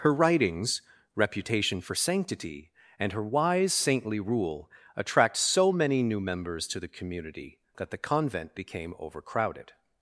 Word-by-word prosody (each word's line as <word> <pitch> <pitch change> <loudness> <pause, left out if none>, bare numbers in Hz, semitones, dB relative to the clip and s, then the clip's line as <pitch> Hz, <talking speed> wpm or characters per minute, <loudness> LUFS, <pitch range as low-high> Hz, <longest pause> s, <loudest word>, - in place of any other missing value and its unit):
Her 150 -2 +5
writings, 130 - +3 0.3
reputation 100 -4 0
for 90 - -8
sanctity, 85 - -2 0.3
and 100 -1 -2
her 110 - -3
wise 170 - +2
saintly 120 -9 +2
rule 100 -8 -3 0.3
attract - - +3
so 190 0 +5
many 140 -7 +2
new 110 -3 -1
members 85 -3 -5
to - - -4
the 90 - -9
community 85 -5 -11 0.2
that - - -8
the - - -8
convent 130 - -2
became 90 -3 -9
overcrowded. - - -5
105 Hz, 140 wpm, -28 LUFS, 90-150 Hz, 0.3 s, Her